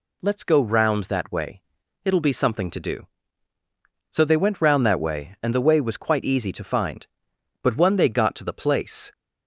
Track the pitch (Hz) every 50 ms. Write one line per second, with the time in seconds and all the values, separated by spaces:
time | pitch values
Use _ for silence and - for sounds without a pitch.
0 | _ _ _ _ - 196 - - - - 165 143 123 104 110 113 110 110 107 104
1 | 95 - 101 92 - - - 85 76 - - _ _ _ _ _ _ _ _ _
2 | _ 196 185 175 143 147 131 - - 123 110 - 95 87 - 92 78 87 71 52
3 | - _ _ _ _ _ _ _ _ _ _ _ _ _ _ _ _ _ _ _
4 | _ _ - - 156 139 156 156 180 208 202 - 160 151 147 139 123 110 95 71
5 | 76 80 78 73 73 76 92 _ - 117 117 127 123 151 156 156 127 113 110 -
6 | - - 156 139 - 123 135 131 104 98 - - 101 - - 117 98 82 71 -
7 | - _ _ _ _ _ _ _ _ _ _ _ - - 113 131 170 185 202 190
8 | 170 131 107 123 110 104 - - 101 92 - - - 147 143 104 - - - -
9 | - - _ _ _ _ _ _ _